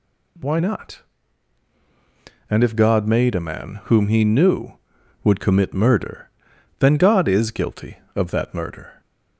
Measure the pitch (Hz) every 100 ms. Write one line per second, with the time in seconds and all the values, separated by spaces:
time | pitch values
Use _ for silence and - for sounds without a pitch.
0 | _ _ _ 170 143 160 180 220 - -
1 | _ _ _ _ _ _ _ _ _ _
2 | _ _ - _ _ 107 117 110 110 110
3 | 107 113 123 98 80 - - 104 - 110
4 | 101 110 107 113 185 143 - - _ _
5 | _ _ 104 98 - 95 95 87 117 117
6 | - - - _ _ _ _ _ 139 147
7 | 185 214 143 98 110 - 73 - - -
8 | _ - 90 85 - 87 82 - - -
9 | _ _ _